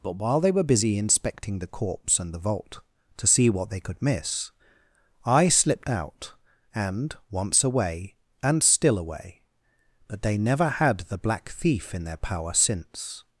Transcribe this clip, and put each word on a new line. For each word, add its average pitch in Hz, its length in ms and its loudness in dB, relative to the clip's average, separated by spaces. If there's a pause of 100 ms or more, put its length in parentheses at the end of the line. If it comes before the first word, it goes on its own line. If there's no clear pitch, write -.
But 92 100 -4
while 113 280 0
they 190 100 4
were 185 120 2
busy 113 340 2
inspecting 104 640 -2
the 87 80 -8
corpse - 520 -2
and 85 140 -6
the 85 60 -10
vault 101 420 -4 (360)
to - 100 -2
see 120 220 6
what 95 200 0
they 98 100 -8
could - 220 -8
miss, - 500 -4 (760)
I 147 240 4
slipped - 400 2
out, - 440 -4 (400)
and, 107 420 -4 (140)
once 95 340 0
away, 98 520 -2 (260)
and 151 220 2
still 131 340 4
away; 82 440 -10 (680)
but - 160 -10
they 107 140 0
never 135 320 2
had 127 320 2
the 90 160 -8
Black 110 320 -4
Thief - 440 -2
in 87 100 -6
their 82 140 -8
power 85 360 -4
since. - 720 -2 (160)